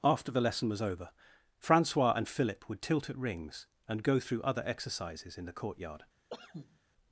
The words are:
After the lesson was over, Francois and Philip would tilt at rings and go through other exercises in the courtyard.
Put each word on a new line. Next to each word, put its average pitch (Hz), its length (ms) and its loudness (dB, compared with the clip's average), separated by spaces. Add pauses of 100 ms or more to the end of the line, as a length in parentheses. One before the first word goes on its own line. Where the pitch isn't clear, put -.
After 143 280 4
the 123 100 2
lesson 117 280 2
was 104 120 0
over, 90 280 -2 (480)
Francois 156 580 6
and 113 120 -2
Philip - 420 -2
would 101 120 -6
tilt 151 280 0
at 131 80 -8
rings 87 500 -6 (200)
and 110 160 -4
go 135 160 4
through 117 240 -2
other 120 220 0
exercises 87 720 -6
in 90 80 -8
the 87 60 -10
courtyard. 87 520 -8 (1080)